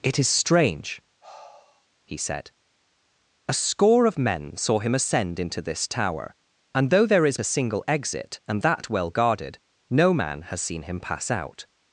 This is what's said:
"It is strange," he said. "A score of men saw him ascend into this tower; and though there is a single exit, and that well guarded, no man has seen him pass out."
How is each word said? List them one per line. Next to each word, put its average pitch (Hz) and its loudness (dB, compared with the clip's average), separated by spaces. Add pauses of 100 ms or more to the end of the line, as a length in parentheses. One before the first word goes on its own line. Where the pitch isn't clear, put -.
"It 131 0
is 135 2
strange," - 2 (1040)
he 78 -10
said. - -8 (960)
"A 139 0
score 233 4
of 214 0
men 87 -2
saw 107 0
him 113 0
ascend 104 0
into 87 -4
this 80 -6
tower; 87 -4 (380)
and 135 2
though 202 6
there 190 4
is 139 2
a 104 -4
single 113 -2
exit, - -4
and 104 0
that - 0
well 92 0
guarded, 110 0 (320)
no 170 4
man 80 -2
has 92 -8
seen 82 -6
him 90 -6
pass - -6
out." 90 -6 (260)